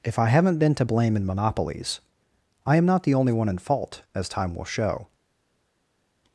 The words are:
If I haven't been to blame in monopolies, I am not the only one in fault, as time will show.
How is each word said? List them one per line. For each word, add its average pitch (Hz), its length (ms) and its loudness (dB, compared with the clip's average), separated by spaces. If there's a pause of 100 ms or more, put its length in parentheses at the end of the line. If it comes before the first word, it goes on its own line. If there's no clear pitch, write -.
If - 140 -4
I 113 120 2
haven't 170 280 4
been 151 180 4
to 131 100 0
blame 113 340 2
in 101 80 -2
monopolies, 95 720 -4 (640)
I 143 120 4
am 170 80 2
not 180 180 2
the 143 100 2
only 131 200 2
one 113 160 0
in 92 80 -2
fault, - 460 -6 (120)
as 95 140 -6
time 92 260 -4
will 85 80 -10
show. - 460 -4 (1300)